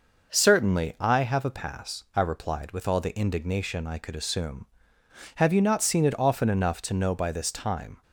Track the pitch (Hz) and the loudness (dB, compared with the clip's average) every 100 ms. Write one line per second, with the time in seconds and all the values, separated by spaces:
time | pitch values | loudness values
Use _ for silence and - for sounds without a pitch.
0 | _ _ _ - - 196 104 90 82 - | _ _ _ 2 6 6 4 2 0 -2
1 | 107 127 120 135 131 - - - - - | 0 0 2 -2 -2 -6 -10 -10 -12 -14
2 | _ - 90 80 - 76 71 92 98 92 | _ 0 0 -2 -4 -4 -6 -6 0 0
3 | 90 - 104 87 85 98 92 87 80 80 | -2 -2 -2 -2 -2 -4 -2 -6 -6 -8
4 | - 78 - 95 80 67 - _ _ _ | -4 -4 -2 -4 -4 -8 -16 _ _ _
5 | _ - - - 165 190 202 214 - 170 | _ -20 -20 0 4 4 4 2 2 4
6 | 147 - 135 131 113 98 90 87 - 95 | 2 4 2 4 2 2 0 -2 -4 0
7 | 95 90 87 82 - - 110 87 53 - | 0 0 -2 -2 -6 -6 -4 -4 -8 -18
8 | _ | _